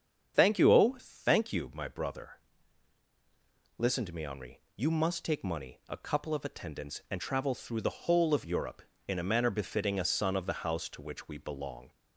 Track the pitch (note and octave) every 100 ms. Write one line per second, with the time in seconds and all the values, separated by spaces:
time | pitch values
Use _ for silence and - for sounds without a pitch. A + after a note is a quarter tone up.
0 | _ _ _ - F#3+ G#3 C3+ A2 A3+ C4+
1 | - - - F3 A3 F#2+ C2+ D2+ C#2+ D2+
2 | D2+ - G#1+ - _ _ _ _ _ _
3 | _ _ _ _ _ _ _ - A#2+ C3
4 | F2+ E2+ D2+ C#2 B1+ - _ - C#3 D#3+
5 | D#3+ F3 - D3+ F#2+ D#2+ C2 - - -
6 | - - D#3 D3+ C#3 - E2 D2 D2 -
7 | _ F#2 - C3 C#3 B2 - A2+ G2+ -
8 | - E3+ E3 D3 E2 E2+ C#2 - - _
9 | - F2+ F2+ A2+ A#2+ G#2 G2 G#2 G2+ G2
10 | F2+ - G2 F#2+ F#2 - E2+ E2 - -
11 | D2 D2 - D2 D2+ C#2 C#2 A#1+ B1+ _
12 | _